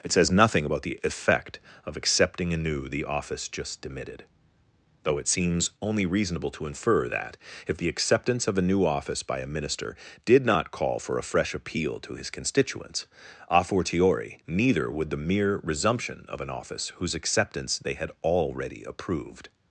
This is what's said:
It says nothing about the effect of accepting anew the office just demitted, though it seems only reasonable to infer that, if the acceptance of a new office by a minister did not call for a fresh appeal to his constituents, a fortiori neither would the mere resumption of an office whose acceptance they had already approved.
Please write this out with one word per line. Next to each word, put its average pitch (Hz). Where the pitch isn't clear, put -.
It 90
says 87
nothing 95
about 73
the -
effect -
of 76
accepting 87
anew 76
the 71
office 71
just -
demitted, -
though 73
it 67
seems 87
only 104
reasonable 85
to -
infer 76
that, 57
if -
the 85
acceptance 123
of 101
a 92
new 95
office 73
by 65
a 65
minister 73
did 131
not 104
call 64
for 64
a 60
fresh -
appeal 71
to -
his 65
constituents, -
a 87
fortiori 87
neither 85
would 76
the 73
mere 98
resumption 90
of -
an 67
office -
whose 85
acceptance -
they -
had 80
already 71
approved. -